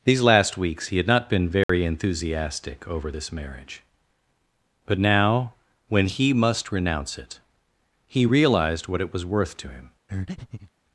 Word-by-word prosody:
These 130 -1 +4
last 110 -6 +6
weeks 85 -3 -4
he 95 - -3
had 90 - +1
not 120 +1 +3
been 90 -4 +1
very 90 -1 +1
enthusiastic 80 -2 -5
over 80 -3 -7
this 75 +1 -9
marriage. 70 -4 -13 1.0
But 100 -2 -1
now, 105 +4 +3 0.3
when 100 -3 +3
he 135 +9 +1
must 115 -1 +1
renounce 85 -7 -3
it, - - -16 0.7
he 125 -2 +1
realized 115 - +3
what 90 0 -3
it 95 - -6
was 90 -2 -5
worth 100 -1 -2
to - - -12
him. 65 0 -19
95 Hz, 150 wpm, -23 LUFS, 80-115 Hz, 1.0 s, last